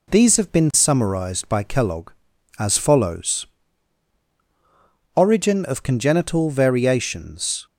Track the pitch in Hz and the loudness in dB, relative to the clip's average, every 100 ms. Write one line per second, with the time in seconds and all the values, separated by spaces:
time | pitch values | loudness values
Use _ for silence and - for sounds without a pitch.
0 | _ 202 240 - 185 165 160 - - 135 | _ 4 4 2 0 2 2 2 2 2
1 | 104 95 92 90 - 107 101 139 110 82 | 0 -2 -4 -8 -4 -4 -2 -2 -2 -4
2 | 85 _ _ _ _ - 107 - - 143 | -12 _ _ _ _ -8 -4 -2 2 2
3 | 95 85 - - - _ _ _ _ _ | 2 -4 -8 -8 -10 _ _ _ _ _
4 | _ _ _ _ _ _ _ _ _ _ | _ _ _ _ _ _ _ _ _ _
5 | _ - 190 220 202 196 170 131 - 123 | _ 2 2 2 2 -2 -4 -6 -2 0
6 | 139 165 165 165 160 135 131 127 127 127 | 2 0 0 -2 -2 2 2 2 0 0
7 | - 87 78 80 - - - | -2 -10 -14 -10 -8 -8 -10